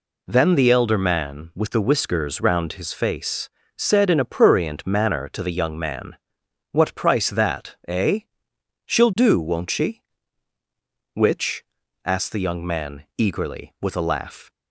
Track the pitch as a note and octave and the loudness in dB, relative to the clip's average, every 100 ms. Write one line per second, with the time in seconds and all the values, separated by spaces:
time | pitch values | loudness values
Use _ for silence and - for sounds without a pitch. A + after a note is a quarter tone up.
0 | _ _ - A#2+ E3 E3 B2 B2 A#2 G#2 | _ _ 0 4 4 4 6 4 4 2
1 | F#2+ E2+ C#2+ C#2+ E2+ - G#2 A2+ G#2 C#3+ | 2 0 -2 -8 -14 -8 -2 0 0 0
2 | - E2+ D2 - G#2+ F2 E2 - F2+ - | 0 -4 -4 -2 0 0 -2 -8 -12 -4
3 | A2 D#2 - - - _ _ - - G3+ | -4 -4 -8 -10 -12 _ _ -10 0 2
4 | G3 D#3 B2+ - G#3+ G#2+ D#2+ D2+ - G2+ | 4 2 0 4 6 6 0 -6 -2 0
5 | G#2+ D2 C#2+ - F2+ E2+ E2 D#2 D#2+ C2 | 0 -2 -4 -6 -4 -2 -4 -4 -6 -6
6 | - - _ _ _ _ _ D3 D#3+ - | -12 -18 _ _ _ _ _ 0 0 0
7 | E3+ B2+ - G#2 G#2 C2+ - - - F2+ | 0 0 -2 0 0 -2 -10 -18 -6 -2
8 | G#2+ G#3+ _ _ _ _ _ _ - - | 0 -2 _ _ _ _ _ _ -4 2
9 | A#3 G3 B3 G#2+ D#2+ E2+ F2+ - E3+ A3 | 2 4 4 4 2 -2 -2 -2 -4 -4
10 | _ _ _ _ _ _ _ _ _ _ | _ _ _ _ _ _ _ _ _ _
11 | _ - G#2+ F3+ - - _ _ _ _ | _ 2 2 2 -6 -8 _ _ _ _
12 | - F#2 - G#2+ F2+ F2 F2 E2 D2 C#2+ | -4 -2 -2 -4 -4 -4 -4 -4 -6 -12
13 | - - G#2+ F2 D#2 C#2 - _ G2 F#2 | -14 -2 -2 0 -6 -6 -14 _ -4 -2
14 | E2 D2 G1+ - - _ _ | -2 -2 -6 -16 -20 _ _